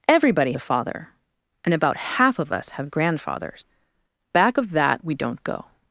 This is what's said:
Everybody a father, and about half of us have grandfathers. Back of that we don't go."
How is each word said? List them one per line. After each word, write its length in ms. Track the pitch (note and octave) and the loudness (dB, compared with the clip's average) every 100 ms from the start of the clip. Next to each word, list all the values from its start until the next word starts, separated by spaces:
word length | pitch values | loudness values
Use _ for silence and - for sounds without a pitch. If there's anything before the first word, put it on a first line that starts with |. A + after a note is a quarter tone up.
| - | 4
Everybody 460 | D#4+ C#4+ D#3 C3+ A#2+ | 4 4 4 0 -2
a 40 | |
father, 500 | - B2 - - E3 _ _ _ _ _ | -2 -2 -2 -10 -14 _ _ _ _ _
and 100 | - | -2
about 240 | E3 D#3 - | 2 2 0
half 420 | - - C4 B3 | -6 2 2 2
of 120 | C#3+ | -4
us 180 | F#2 - | -4 -6
have 220 | - C#3+ | -10 -6
grandfathers. 760 | D#3 E3 D#3 - C2 - - - _ _ _ _ _ _ | 0 0 -2 -6 -8 -10 -14 -20 _ _ _ _ _ _
Back 240 | F3 G#3 C4 | 2 4 2
of 140 | A3+ | 0
that 320 | D#3 C#3 B2+ | 0 2 0
we 100 | D#3+ | -4
don't 300 | C#3+ B2 A#2+ | -4 -4 -6
go." 220 | - - - _ _ | -8 -8 -12 _ _